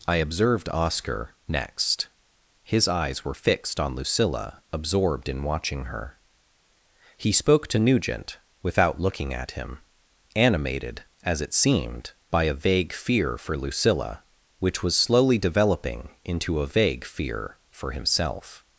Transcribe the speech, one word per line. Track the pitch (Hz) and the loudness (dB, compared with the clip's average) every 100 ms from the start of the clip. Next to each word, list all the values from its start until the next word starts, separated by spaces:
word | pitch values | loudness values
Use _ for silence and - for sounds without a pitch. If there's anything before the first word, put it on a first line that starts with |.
| - | 0
I | |
observed | 85 78 80 117 113 82 | 0 0 2 2 2 -2
Oscar, | 82 82 - - 53 - _ - | 0 0 -2 -6 -8 -8 _ -6
next. | 73 - - - - - _ _ _ _ _ | -4 -4 -4 -4 -2 -6 _ _ _ _ _
His | - 113 92 | -2 0 2
eyes | 87 73 67 | 0 -2 -4
were | 69 | -6
fixed | 67 - 95 - - | -2 0 0 -2 -4
on | 73 64 | -4 -4
Lucilla | - - 107 62 53 - _ | -2 0 0 0 -8 -14 _
absorbed | 80 76 95 92 67 69 | -6 0 2 2 0 -4
in | 67 | -4
watching | 71 78 - 69 64 | -2 -4 -4 -6 -6
her. | 57 - _ _ _ _ _ _ _ _ _ _ _ | -8 -10 _ _ _ _ _ _ _ _ _ _ _
He | 110 | 0
spoke | - - 151 - | 2 6 4 4
to | 110 | 2
Nugent, | 113 127 - 57 - - _ _ | 4 4 2 -6 -10 -16 _ _
without | 90 - 87 - | -2 4 2 2
looking | 95 - 69 | -2 -2 -6
at | 62 64 | -6 -8
him; | - 60 64 _ _ _ _ _ 107 | -10 -10 -12 _ _ _ _ _ 2
animated, | 123 85 69 67 60 57 - _ | 4 4 0 -4 -8 -12 -18 _
as | - 78 | -4 -2
it | 76 | 0
seemed, | - 131 117 60 58 - _ _ | 2 4 2 0 -10 -14 _ _
by | 85 | 2
a | 80 | 2
vague | 69 95 92 85 | 2 2 2 0
fear | - - 123 73 60 | -6 0 0 0 -4
for | - 73 | -6 -4
Lucilla, | 67 - 117 80 53 53 _ _ _ _ | -4 2 2 2 -2 -10 _ _ _ _
which | 92 - | -2 0
was | 90 - | 0 2
slowly | - 120 131 117 | 4 4 6 4
developing | 90 101 104 87 62 58 - _ | 2 4 2 2 -2 -8 -12 _
into | - 87 - 78 | -4 -2 0 -2
a | 73 | 0
vague | 110 101 64 | 2 2 0
fear | - - 69 55 50 - _ | -10 -6 -6 -6 -10 -14 _
for | - 67 | -10 -8
himself. | 65 - - 80 50 - - _ | -4 -2 0 0 -4 -12 -20 _